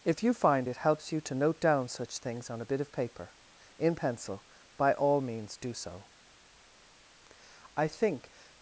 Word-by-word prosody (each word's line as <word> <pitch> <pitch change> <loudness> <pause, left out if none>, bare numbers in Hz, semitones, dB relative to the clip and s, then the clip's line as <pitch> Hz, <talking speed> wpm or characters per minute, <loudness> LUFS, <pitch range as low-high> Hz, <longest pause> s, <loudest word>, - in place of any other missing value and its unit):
If 165 +1 +1
you 245 +2 +6
find 135 - +4
it 125 0 -4
helps 155 -1 +2
you 160 - 0
to 145 -3 -6
note 150 +4 +2
down 145 -6 +4
such 120 -1 -6
things 120 0 -7
on 115 -1 -7
a - - -6
bit 135 +2 -1
of 145 0 -5
paper, 120 - -6 0.4
in 165 +2 +3
pencil, 120 - -4 0.3
by 140 -2 +6
all 145 0 +4
means 115 -6 -6
do 125 -2 -7
so. - - -9 1.7
I 150 +2 +3
think 215 +8 -1
140 Hz, 175 wpm, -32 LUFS, 125-155 Hz, 1.7 s, you